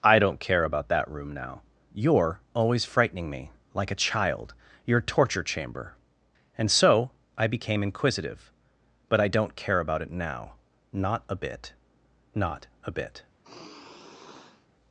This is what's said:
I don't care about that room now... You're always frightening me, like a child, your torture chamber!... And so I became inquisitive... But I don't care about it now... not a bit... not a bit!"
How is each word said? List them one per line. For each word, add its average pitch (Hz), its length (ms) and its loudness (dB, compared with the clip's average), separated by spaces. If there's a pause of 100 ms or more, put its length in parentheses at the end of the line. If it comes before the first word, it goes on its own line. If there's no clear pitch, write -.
I 110 160 8
don't 92 200 4
care 87 240 2
about 76 260 -2
that 80 200 0
room 73 240 -10
now... 65 280 -12 (320)
You're 104 460 2 (160)
always 117 300 2
frightening 90 440 0
me, 65 220 -10 (220)
like 98 180 -2
a 98 40 -2
child, 82 580 -2 (320)
your 117 160 4
torture 117 420 0
chamber!... 64 520 -8 (640)
And 110 140 0
so 127 400 6 (260)
I 110 100 2
became 107 360 -2
inquisitive... 98 680 -4 (580)
But 110 100 4
I 104 80 4
don't 107 280 0
care 95 240 0
about 80 220 -2
it 78 80 -10
now... 78 440 -8 (380)
not 98 380 -2
a 98 60 -4
bit... 67 380 -10 (600)
not 87 340 -4 (160)
a - 80 -8
bit!" - 320 -10 (1700)